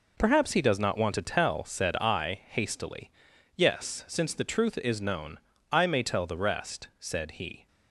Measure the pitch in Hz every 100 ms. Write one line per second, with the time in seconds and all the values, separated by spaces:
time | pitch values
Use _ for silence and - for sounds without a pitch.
0 | _ _ 220 302 - 202 131 98 104 95
1 | 110 98 90 - 160 76 - - 92 -
2 | 113 98 78 98 - - 104 - 82 -
3 | - _ - - _ - 165 - - -
4 | - - 165 - - - 226 - 123 110
5 | 101 87 76 - _ _ _ 156 180 139
6 | 117 104 87 - 101 85 - - - _
7 | - 87 78 - 92 - _ _ _